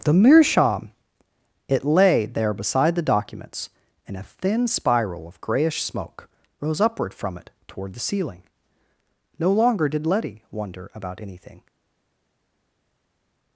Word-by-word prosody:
The 150 Hz, -, +3 dB
meerschaum! 275 Hz, -, +6 dB, 0.7 s
It 135 Hz, 0 st, 0 dB
lay 170 Hz, -, +5 dB
there 105 Hz, -1 st, -2 dB
beside 135 Hz, -, +1 dB
the 175 Hz, -, -1 dB
documents, 105 Hz, -8 st, -3 dB, 0.4 s
and 100 Hz, -, -9 dB
a 95 Hz, -, -10 dB
thin 220 Hz, -, -2 dB
spiral 105 Hz, -, 0 dB
of 85 Hz, -, -20 dB
grayish 150 Hz, +8 st, -1 dB
smoke -, -, -8 dB, 0.3 s
rose 155 Hz, +4 st, -3 dB
upward 225 Hz, +1 st, 0 dB
from 95 Hz, -3 st, -7 dB
it 90 Hz, -, -20 dB, 0.2 s
toward 95 Hz, 0 st, -10 dB
the 120 Hz, -, -14 dB
ceiling. 130 Hz, -, -4 dB, 1.0 s
No 170 Hz, +3 st, +1 dB
longer 220 Hz, -7 st, +2 dB
did 150 Hz, +2 st, -4 dB
Letty 185 Hz, -, -2 dB
wonder 100 Hz, -3 st, -9 dB
about 95 Hz, -2 st, -10 dB
anything. 95 Hz, -3 st, -15 dB
135 Hz, 130 wpm, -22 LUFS, -, 1.0 s, meerschaum